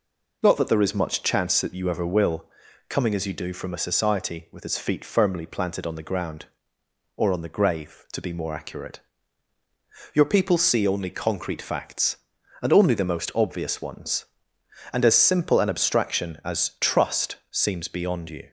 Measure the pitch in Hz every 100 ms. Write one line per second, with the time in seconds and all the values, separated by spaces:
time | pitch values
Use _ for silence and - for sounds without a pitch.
0 | _ _ _ _ 214 - - 107 101 104
1 | 87 - - 113 90 - - 92 90 82
2 | 87 101 98 82 - _ - _ _ -
3 | 120 101 98 87 90 90 92 87 - -
4 | 107 101 - 82 82 87 87 - - 95
5 | - - 104 90 82 - 90 87 85 80
6 | 78 92 85 78 - _ _ _ _ _
7 | _ - 107 87 82 - 98 82 76 -
8 | _ - 87 85 80 78 - 76 69 -
9 | _ _ _ _ _ _ _ _ _ -
10 | - 151 147 202 185 170 - 120 101 98
11 | 92 - 113 98 - 82 - 78 - -
12 | - - _ _ _ - 127 180 180 101
13 | 90 85 - 113 104 90 76 - 73 -
14 | - - - _ _ _ _ - - -
15 | 117 - - 180 - 117 104 87 - 120
16 | - - 85 80 90 85 - _ - -
17 | 117 - - - _ - - 90 - 90
18 | 87 90 82 76 -